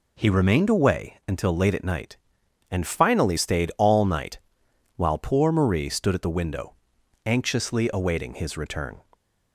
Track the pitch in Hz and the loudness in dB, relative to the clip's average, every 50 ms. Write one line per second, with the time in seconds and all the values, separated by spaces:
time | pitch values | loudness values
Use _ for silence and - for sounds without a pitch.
0 | _ _ _ - - 107 92 95 92 98 110 151 196 214 226 190 139 123 87 64 | _ _ _ 0 2 4 4 6 6 6 4 4 4 2 2 4 4 4 4 2
1 | 50 - - _ _ - 98 - - 95 85 85 95 101 92 - - 90 90 69 | -6 -12 -18 _ _ -6 -4 0 0 0 2 4 2 2 2 0 -4 -4 -6 -6
2 | - _ - _ _ _ _ _ _ _ _ _ _ _ 92 90 87 - - - | -8 _ -20 _ _ _ _ _ _ _ _ _ _ _ -4 -4 -4 -4 2 2
3 | 165 214 247 214 139 98 85 82 - - 95 85 85 82 - - 104 104 107 107 | 2 4 4 2 2 2 0 -2 -2 -2 0 0 0 -2 0 2 2 4 4 4
4 | 104 98 87 73 65 - - - _ _ _ _ _ _ _ _ _ _ _ - | 2 0 0 -4 -6 -10 -16 -18 _ _ _ _ _ _ _ _ _ _ _ -2
5 | 90 80 76 76 - - 135 139 151 160 160 160 147 120 92 78 71 73 - - | -2 -2 -2 -2 -4 -2 0 2 2 2 2 2 2 2 0 -2 -2 -4 -6 -4
6 | - 101 90 90 - 90 82 87 85 80 71 64 - - _ _ _ _ _ _ | -2 -2 -2 -2 -4 -4 -4 -2 -4 -4 -6 -8 -12 -14 _ _ _ _ _ _
7 | _ _ _ _ _ 110 117 127 127 - - 120 - - - 117 113 117 - 98 | _ _ _ _ _ -2 -2 -2 -2 -2 -4 -4 -4 -2 -2 -2 -2 0 -2 -2
8 | 92 90 85 80 - 62 - - 82 76 - 78 76 - - 78 71 60 50 - | -2 -2 -2 -2 -6 -8 -8 -8 -8 -8 -6 -8 -8 -8 -6 -8 -8 -8 -10 -16
9 | _ _ _ _ _ _ _ _ _ _ | _ _ _ _ _ _ _ _ _ _